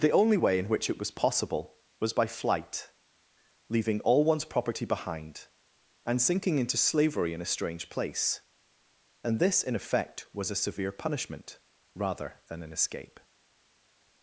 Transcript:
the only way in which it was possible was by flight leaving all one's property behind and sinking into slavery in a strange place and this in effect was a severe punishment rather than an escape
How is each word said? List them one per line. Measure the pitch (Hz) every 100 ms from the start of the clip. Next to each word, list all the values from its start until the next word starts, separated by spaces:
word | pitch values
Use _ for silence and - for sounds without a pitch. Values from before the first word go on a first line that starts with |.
the | 151 165
only | 220 208
way | 107 92
in | 101
which | 110 -
it | -
was | 104
possible | - 131 - 92 78 82 _ _ _
was | 113
by | - 113
flight | - 120 87 - - - _ _ _ _ _ _ _ _
leaving | 117 110 107
all | 107 131
one's | 151 156 -
property | 131 117 - 110
behind | 104 - 80 78 - - _ _ _ _ _ -
and | 123
sinking | - 190 190 151
into | 123 -
slavery | - 156 156 147 85
in | 82
a | 87
strange | - 90 82 -
place | - 92 - - - _ _ _ _ _ _ _ _ 120
and | 113
this | 185 -
in | - 113
effect | - 117 - - -
was | 101 95
a | 101
severe | - 95 95
punishment | - 156 147 - 76 - - _ _ _ 90
rather | 98 90 73 - _
than | 82
an | 80
escape | 80 - 69 - - _ _ _ _ _ _ _ _ _ _